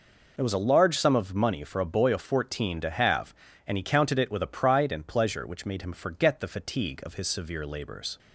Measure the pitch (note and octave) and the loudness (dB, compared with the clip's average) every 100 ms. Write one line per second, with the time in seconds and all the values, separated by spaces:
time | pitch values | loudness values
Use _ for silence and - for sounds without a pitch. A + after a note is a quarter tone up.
0 | _ _ _ - B2+ G2 G#2+ C#3+ F3+ D3+ | _ _ _ -2 0 2 4 6 6 4
1 | D3+ B2+ F#2 F#2+ A2+ E2+ D2 F#2+ F2 G#2+ | 4 4 2 0 0 0 -4 -4 0 2
2 | B2+ G2 - C3+ - - G#2 E2 D#2+ D#2+ | 2 2 0 -2 -2 -4 -2 -2 -4 0
3 | A#2 C#2+ A1 - - - - G2 - D3 | 2 2 -2 -18 -20 -18 -6 -4 0 2
4 | D3 C3 B2 G2+ E2 - C3 C3+ D3 D#2 | 2 0 0 -2 -4 0 4 4 2 -4
5 | - A#2+ A2+ D#2+ B1 F2 - F#2+ F#2+ E2+ | -2 0 0 -2 -8 -8 -6 -6 -8 -8
6 | F#2+ E2 D#3 - F#2 G2 - C#3 F2 C2 | -10 2 0 2 -8 -6 -6 -4 -4 -6
7 | - - F#2 - D#2+ E2 D2 D2 C#2 G1+ | -10 -8 -6 -6 -6 -6 -6 -8 -8 -10
8 | - - _ | -10 -12 _